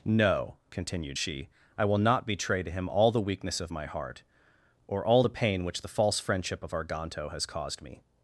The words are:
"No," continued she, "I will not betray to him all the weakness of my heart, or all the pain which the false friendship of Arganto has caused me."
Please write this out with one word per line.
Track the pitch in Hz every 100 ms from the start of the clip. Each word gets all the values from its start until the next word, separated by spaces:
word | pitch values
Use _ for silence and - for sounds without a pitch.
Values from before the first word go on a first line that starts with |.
"No," | 110 110 104 76 64 - _
continued | - 87 90 73 67
she, | - 69 - _ _ -
"I |
will | 104 101
not | 107 127
betray | 107 98 - 95
to | 85
him | 90 92
all | 98 113
the | 117
weakness | 101 95 92 -
of | 85
my | 80 73
heart, | 82 65 - _ _ _ _ _ _ -
or | 98
all | 107 123
the | 123
pain | - 113 95
which | 87 -
the | -
false | - 104 -
friendship | - 95 - 95
of | 78
Arganto | 82 78 80 80 78 73
has | 78 -
caused | 82 71 -
me." | 69 - _ _